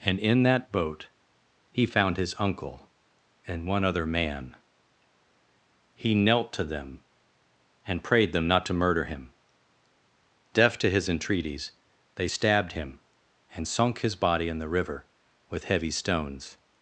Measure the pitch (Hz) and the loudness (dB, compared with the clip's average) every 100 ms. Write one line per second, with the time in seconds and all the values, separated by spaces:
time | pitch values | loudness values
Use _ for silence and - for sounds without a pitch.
0 | 98 92 107 123 127 127 - 98 80 78 | 0 0 2 4 4 2 0 -2 -2 -6
1 | - _ _ _ _ _ _ - 117 107 | -16 _ _ _ _ _ _ -2 0 2
2 | 95 90 90 - 101 90 69 - - _ | 0 0 -4 -2 -4 -2 -10 -12 -20 _
3 | _ _ _ _ - 87 85 98 95 87 | _ _ _ _ -8 -6 -2 0 2 0
4 | 80 85 80 71 64 - _ _ _ _ | -2 -2 -2 -4 -10 -18 _ _ _ _
5 | _ _ _ _ _ _ _ _ _ _ | _ _ _ _ _ _ _ _ _ _
6 | 113 104 104 117 113 - 80 76 67 64 | 2 4 4 4 0 -6 -4 -6 -8 -16
7 | _ _ _ _ _ _ _ _ - 87 | _ _ _ _ _ _ _ _ -4 -4
8 | - 120 104 87 82 92 - 90 90 82 | 2 2 4 2 2 2 2 0 2 2
9 | 76 69 65 _ _ _ _ _ _ _ | -2 -8 -12 _ _ _ _ _ _ _
10 | _ _ _ _ _ - 120 - 101 95 | _ _ _ _ _ 4 4 4 2 2
11 | 90 82 - 95 78 73 - _ _ _ | 0 -2 0 -2 -2 -8 -12 _ _ _
12 | _ - 90 - 110 104 90 85 71 65 | _ -6 -6 0 2 2 0 -6 -8 -12
13 | _ _ _ _ _ - 80 - 120 117 | _ _ _ _ _ -8 -4 0 0 2
14 | 113 98 87 85 82 80 78 87 82 69 | -4 0 2 2 0 -4 -2 -2 -2 -8
15 | - _ _ _ _ 85 - 92 82 - | -12 _ _ _ _ -8 -2 0 0 -4
16 | - 85 71 69 - - _ _ | -2 -2 -2 -10 -14 -20 _ _